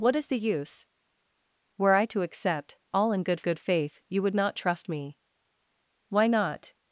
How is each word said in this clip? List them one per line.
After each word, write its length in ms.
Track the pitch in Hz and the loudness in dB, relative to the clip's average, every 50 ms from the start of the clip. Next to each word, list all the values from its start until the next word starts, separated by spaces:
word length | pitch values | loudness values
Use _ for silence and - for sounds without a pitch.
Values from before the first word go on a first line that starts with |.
"What 140 | 214 240 262 | 2 2 2
is 100 | 302 294 | 2 -2
the 140 | - 269 233 | -2 -4 -2
use? 480 | 208 226 190 147 143 - - - - _ _ _ _ _ _ _ _ _ _ _ _ _ _ _ _ _ _ | 0 -2 -2 -2 -4 -8 -12 -14 -18 _ _ _ _ _ _ _ _ _ _ _ _ _ _ _ _ _ _
Were 160 | - 196 196 190 | 2 4 6 6
I 120 | 196 220 | 6 4
to 160 | 233 - 208 | 2 0 -2
accept, 560 | 180 170 - - - 190 165 147 143 - - _ _ _ - | -2 -2 -4 -4 -2 -2 -2 -2 -6 -12 -20 _ _ _ 0
all 180 | 196 208 226 | 0 2 2
in 100 | 214 190 | 0 0
good 200 | 175 - 180 170 | 0 0 -2 0
good 200 | - 180 170 - | 0 -4 -4 -2
faith, 400 | - - 180 165 147 147 - _ _ _ | 0 0 0 0 0 -2 -6 _ _ _
you 140 | 180 196 190 | -2 0 0
would 100 | 196 190 | 0 0
not 220 | 208 196 202 - | 0 0 0 -4
trust 340 | - - 185 175 - - - | -2 -2 -2 -2 -2 -4 -6
me." 300 | 165 147 143 143 147 _ _ _ _ _ _ _ _ _ _ _ _ _ _ _ _ _ _ _ | -6 -6 -8 -10 -14 _ _ _ _ _ _ _ _ _ _ _ _ _ _ _ _ _ _ _
"Why 160 | 196 202 220 | 2 2 4
not?" 480 | 233 233 220 196 156 - - - - _ _ _ _ | 4 4 2 0 0 -4 -8 -14 -20 _ _ _ _